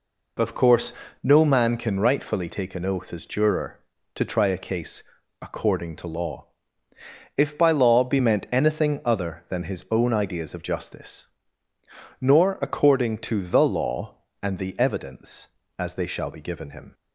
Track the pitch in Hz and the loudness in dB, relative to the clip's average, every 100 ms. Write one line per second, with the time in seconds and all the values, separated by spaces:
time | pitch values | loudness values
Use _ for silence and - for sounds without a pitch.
0 | _ _ _ - 113 - 127 117 - - | _ _ _ -4 -4 2 4 4 2 -6
1 | - _ 131 151 156 131 117 117 110 98 | -20 _ 4 6 6 4 2 0 0 2
2 | 110 143 - 101 87 - 92 90 92 92 | 2 0 -2 -4 -2 -4 -6 -4 -2 -4
3 | - 85 - - 107 90 69 - _ _ | -4 -12 -8 0 2 0 -4 -12 _ _
4 | _ - 113 - 101 92 - 90 85 - | _ -6 -2 2 2 0 -4 -6 -4 -8
5 | - _ _ _ - - 110 92 85 76 | -10 _ _ _ -14 -2 0 0 -4 -8
6 | 87 80 85 65 _ _ _ _ _ _ | -8 -6 -6 -8 _ _ _ _ _ _
7 | - - - - 147 - 165 156 123 117 | -20 -20 -8 0 0 2 2 4 4 4
8 | 131 139 120 104 - 123 151 147 151 147 | 4 2 2 0 0 0 0 2 -2 0
9 | 123 107 85 80 - 90 85 92 - 113 | -2 -2 -2 -6 -6 -6 -4 -8 -2 0
10 | 120 113 98 87 80 85 85 82 - - | 2 0 -2 -4 -6 -8 -4 -4 -6 -12
11 | - - - _ _ _ _ _ _ - | -10 -12 -12 _ _ _ _ _ _ -20
12 | - _ 127 147 190 190 135 - 147 135 | -20 _ 4 6 6 0 -6 4 4 4
13 | 120 107 - 107 87 120 151 90 65 62 | 0 -2 -2 -4 2 2 4 0 -2 -4
14 | 107 _ _ _ 101 92 92 90 127 107 | -8 _ _ _ -6 -2 -4 0 0 0
15 | 69 64 - - - _ _ - 90 - | -8 -12 -10 -10 -10 _ _ -8 -6 -4
16 | 87 - 73 76 78 82 73 67 58 _ | -4 -4 -6 -6 -8 -8 -10 -12 -18 _
17 | _ | _